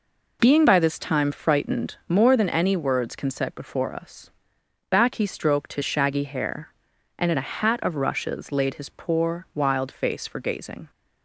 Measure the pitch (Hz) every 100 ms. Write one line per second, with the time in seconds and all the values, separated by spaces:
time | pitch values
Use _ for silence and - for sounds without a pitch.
0 | _ _ _ _ 240 302 294 185 160 -
1 | - 151 143 - - 143 - 123 117 -
2 | _ 180 240 262 196 160 185 190 143 127
3 | 120 - 135 - 131 - 131 131 127 -
4 | - - - _ _ _ _ _ _ 190
5 | 247 - 202 - 156 143 - - - 156
6 | 143 143 143 139 113 - 160 _ _ _
7 | _ - 175 147 - - 214 240 - 156
8 | 135 - - 143 - 139 135 - 143 -
9 | - 165 165 170 175 151 139 135 135 -
10 | 120 - - 127 113 - - - 160 _
11 | _ _